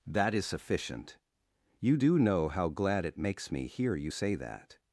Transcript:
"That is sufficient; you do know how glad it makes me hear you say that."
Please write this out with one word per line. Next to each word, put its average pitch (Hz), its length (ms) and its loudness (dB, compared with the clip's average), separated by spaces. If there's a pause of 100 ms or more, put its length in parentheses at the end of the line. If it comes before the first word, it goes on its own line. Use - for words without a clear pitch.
"That 101 280 2
is 101 120 0
sufficient; - 720 -6 (640)
you 139 180 2
do 151 240 4
know 95 300 4
how 82 200 -2
glad 98 360 0
it 80 140 -6
makes 98 320 -4
me 65 160 -4
hear 120 280 -2
you 76 160 -4
say 101 280 -2
that." 57 420 -12 (160)